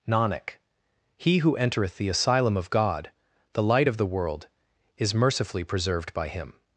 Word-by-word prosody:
Nanak, 110 Hz, -6 st, 0 dB, 0.6 s
he 180 Hz, +2 st, +3 dB
who 160 Hz, -2 st, +3 dB
entereth 115 Hz, -7 st, -1 dB
the 100 Hz, -, -2 dB
asylum 120 Hz, +4 st, +3 dB
of 90 Hz, -1 st, -4 dB
God, 110 Hz, -2 st, 0 dB, 0.4 s
the 110 Hz, -, 0 dB
light 125 Hz, +7 st, +4 dB
of 115 Hz, -5 st, 0 dB
the 105 Hz, -, +1 dB
world, 95 Hz, -1 st, -4 dB, 0.5 s
is 110 Hz, -2 st, 0 dB
mercifully 110 Hz, -6 st, +1 dB
preserved 90 Hz, -3 st, -3 dB
by -, -, -4 dB
Him. -, -, -10 dB
110 Hz, 160 wpm, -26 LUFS, 95-125 Hz, 0.6 s, light